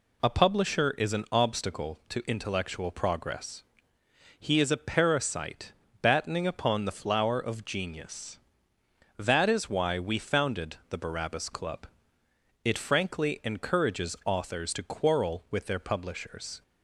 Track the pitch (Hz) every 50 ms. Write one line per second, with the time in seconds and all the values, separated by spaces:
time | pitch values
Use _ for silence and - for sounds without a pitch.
0 | _ _ _ _ - 117 - - 180 190 196 202 - - - - 151 139 - -
1 | 107 104 110 104 107 - - 117 120 117 117 - - 101 - - 73 78 78 _
2 | _ _ - 120 - - 117 104 - 107 95 92 92 - - - 92 87 - -
3 | - 95 85 82 - 78 - - - - - - _ _ _ _ _ _ _ _
4 | _ _ _ _ - - - _ - - 151 151 147 131 151 - - - - 160
5 | 170 165 160 131 - - - 85 76 - - _ - - - _ _ _ _ _
6 | - 113 127 156 - 160 165 170 180 180 175 - - 123 107 104 101 98 - -
7 | - 101 104 110 107 113 120 127 - 117 113 110 104 - - 98 92 85 80 80
8 | 82 - - - - - - _ _ _ _ _ _ _ _ _ _ _ _ _
9 | _ _ _ - 101 117 127 151 180 208 226 214 - - 107 92 90 87 90 90
10 | 90 98 110 107 - - - 143 143 139 117 90 82 78 - - - _ - 85
11 | 85 82 80 82 80 80 - 80 - - - - 92 82 78 - - - _ _
12 | _ _ _ _ _ _ _ _ _ _ _ _ _ 117 113 - - - 143 156
13 | 185 185 - - 156 147 - - - 113 107 98 - - - 180 165 120 92 -
14 | 87 85 - - _ 104 98 92 87 - 92 85 82 - - - 101 - - -
15 | - 156 160 143 104 82 82 90 - _ - 98 - - 98 90 - - 110 95
16 | 87 92 85 - - - - - - - - - _ _ _ _